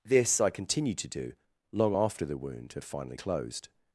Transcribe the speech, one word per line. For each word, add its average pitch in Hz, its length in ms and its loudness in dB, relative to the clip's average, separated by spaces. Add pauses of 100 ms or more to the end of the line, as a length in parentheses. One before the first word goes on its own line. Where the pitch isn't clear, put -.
This 120 380 6
I 104 80 6
continued 104 500 -2
to - 80 -8
do 62 260 -8 (380)
long 104 240 2
after 101 320 2
the 73 120 -4
wound 62 380 -10
had 69 100 -8
finally 65 340 -8
closed. 69 540 -4 (240)